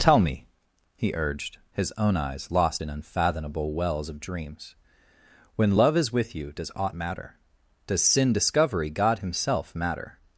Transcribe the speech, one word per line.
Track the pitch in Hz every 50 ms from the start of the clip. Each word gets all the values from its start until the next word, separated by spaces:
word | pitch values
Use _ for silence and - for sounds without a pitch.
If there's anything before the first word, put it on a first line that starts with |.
"Tell | - 160 151 127
me!" | 90 76 65 - - _ _ _ _ _ _ _ _ _ _
he | _ 123 - -
urged, | 82 78 73 73 73 - - - _ _ _ _
his | - 95 - -
own | - 107 104 95
eyes | 82 71 67 67 71 - -
lost | 87 90 87 80 - -
in | 80 76
unfathomable | 73 73 - - - 92 85 87 80 80 76 73 71 78 76 78
wells | 76 80 87 87 78 76 76 76
of | 76 76
dreams. | - - 90 87 78 73 76 - - - _ _ _ _ _ _ _ _ _ _ _ _ - - - _ _
"When | - 110 101 98
love | 101 117 147 156
is | 170 156 117
with | 117 123 113 - -
you | 80 71 73
does | 73 - 82 - -
aught | - 98 95 -
matter? | 85 85 87 92 - - - - _ _ _ _ _ _ _ _ _ _
Does | - 101 87
sin | - - - 135 135 131 117
discovery | - - - - 151 160 139 107 87 78 78
God | 78 87 101 110 113 -
himself | 101 90 80 - - 143 131 82 73 - -
matter?" | 82 85 85 80 - - - - _ _ _ _